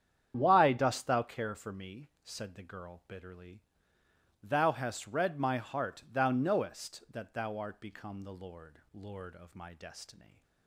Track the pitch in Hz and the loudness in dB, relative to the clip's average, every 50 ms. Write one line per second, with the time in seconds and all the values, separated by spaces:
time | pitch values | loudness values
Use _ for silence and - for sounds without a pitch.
0 | _ _ _ _ _ _ - 120 139 180 190 190 165 139 127 123 135 127 - - | _ _ _ _ _ _ -2 2 6 8 10 10 10 8 8 6 4 2 2 0
1 | - - 127 120 117 - - - 113 107 104 - - 110 98 95 95 92 95 120 | 0 2 2 2 2 -2 -6 -6 -4 -4 -6 -8 -10 -10 -8 -8 -10 -10 -12 -14
2 | 151 _ _ _ _ - - - 113 98 87 98 95 85 101 95 87 87 87 87 | -16 _ _ _ _ -14 -10 -10 -10 -10 -10 -16 -16 -14 -12 -12 -12 -12 -14 -18
3 | _ - 98 92 90 90 90 87 90 90 92 110 _ _ _ _ _ _ _ _ | _ -16 -16 -14 -14 -14 -16 -16 -16 -18 -18 -20 _ _ _ _ _ _ _ _
4 | _ _ _ _ _ _ _ _ - 98 143 147 156 165 143 113 127 120 110 - | _ _ _ _ _ _ _ _ -6 0 2 4 4 4 2 2 -4 -4 -4 -6
5 | - 104 104 151 180 190 156 143 139 131 127 123 110 - - 143 127 95 - - | -12 -4 0 0 0 0 0 0 0 0 0 0 -4 -4 -4 -2 -2 -4 -6 -12
6 | - - 113 135 131 135 127 127 135 175 214 175 113 87 - - - - - - | -20 -4 0 2 4 4 4 4 4 4 4 2 2 0 -6 -12 -14 -14 -14 -18
7 | - _ - 120 107 - _ 117 113 110 107 107 104 104 98 _ - 104 - - | -20 _ -10 -10 -10 -6 _ -4 -4 -4 -4 -4 -6 -6 -8 _ -14 -14 -14 -12
8 | - 104 98 98 98 98 98 90 95 92 85 85 80 78 73 - _ _ - 104 | -12 -10 -10 -10 -10 -10 -12 -12 -12 -12 -12 -14 -16 -18 -20 -20 _ _ -18 -14
9 | 98 104 101 95 92 90 85 85 87 85 _ 92 85 85 85 80 - 85 85 - | -12 -10 -10 -10 -10 -12 -14 -16 -20 -18 _ -14 -14 -14 -14 -14 -14 -14 -14 -16
10 | - - - - - 55 50 _ _ _ _ _ _ | -18 -18 -20 -20 -20 -20 _ _ _ _ _ _ _